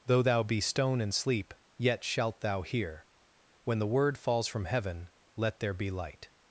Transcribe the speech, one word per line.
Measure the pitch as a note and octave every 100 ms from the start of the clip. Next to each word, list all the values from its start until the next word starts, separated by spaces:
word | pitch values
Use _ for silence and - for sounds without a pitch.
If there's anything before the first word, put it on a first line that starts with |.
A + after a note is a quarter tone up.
Though | - B2+
thou | B2+ A#2+
be | A2 A2
stone | - - C3 B2+
and | G#2
sleep, | - C3+ A#2 - - _ -
yet | A#2+ A#2
shalt | - - A2+ -
thou | G#2+ G2
hear | F2 B2 F2+ D#2 - _ _ _ _ _
When | - A2
the | G#2+
word | B2+ C#3+ C3+
falls | - A#2 A2+
from | A2+
heaven, | F2 B2 G2 F2 F2 _ _
Let | - A2 -
there | G#2+
be | F#2+ G2
light. | F#2 E2 - - _ _